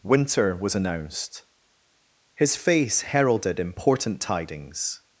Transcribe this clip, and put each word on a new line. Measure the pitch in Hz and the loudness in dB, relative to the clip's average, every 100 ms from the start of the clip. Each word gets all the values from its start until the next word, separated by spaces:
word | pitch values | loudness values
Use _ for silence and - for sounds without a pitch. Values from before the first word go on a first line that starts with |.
Winter | 95 139 139 - 101 | 4 4 4 2 2
was | 90 98 | 2 -2
announced. | 98 92 85 78 - - - _ _ _ _ _ _ _ _ _ | 0 0 -2 -6 -10 -10 -14 _ _ _ _ _ _ _ _ _
His | - 143 | 0 0
face | - - 165 123 - | 2 2 2 2 -2
heralded | - 143 135 113 95 87 | 0 2 4 2 0 -2
important | 87 - - 131 113 101 | -4 0 2 2 0 -4
tidings. | - 90 80 76 71 80 - - _ _ | -4 -4 -4 -10 -12 -8 -8 -8 _ _